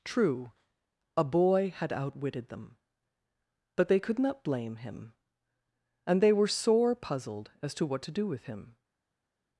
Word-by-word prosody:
True, 130 - 0 0.6
a 165 - +4
boy 185 +6 +3
had 165 -2 -5
outwitted 135 -3 -6
them; - - -15 1.0
but 180 +1 +2
they 195 0 +6
could 225 +4 -3
not 275 +1 -1
blame 115 -6 -4
him, 115 -2 -14 0.9
and 180 +3 +3
they 210 0 +8
were 210 0 +4
sore 230 +4 +3
puzzled 120 - -8
as 145 -2 -6
to 170 - -1
what 135 -3 -4
to 165 - -9
do 205 +5 -2
with 135 - -6
him. 115 +2 -14
160 Hz, 150 wpm, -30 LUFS, 125-205 Hz, 1.0 s, they